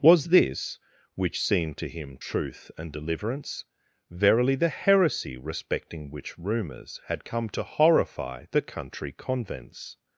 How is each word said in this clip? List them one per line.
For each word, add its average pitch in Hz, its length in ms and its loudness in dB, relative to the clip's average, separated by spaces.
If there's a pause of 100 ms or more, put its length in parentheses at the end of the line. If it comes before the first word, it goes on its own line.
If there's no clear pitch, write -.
Was 160 280 8
this, 101 480 2 (380)
which 92 260 0
seemed 82 360 0
to 78 100 -4
him 69 320 -8
truth - 600 -6
and 80 140 -8
deliverance, 82 720 -4 (440)
verily 110 460 4
the 160 140 0
heresy 175 680 0
respecting 76 760 -6
which 71 280 -10
rumours 82 680 -4
had - 180 -4
come 117 260 -4
to 107 120 -4
horrify 82 920 2
the 76 100 2
country 71 540 -8
convents? 78 800 -6 (180)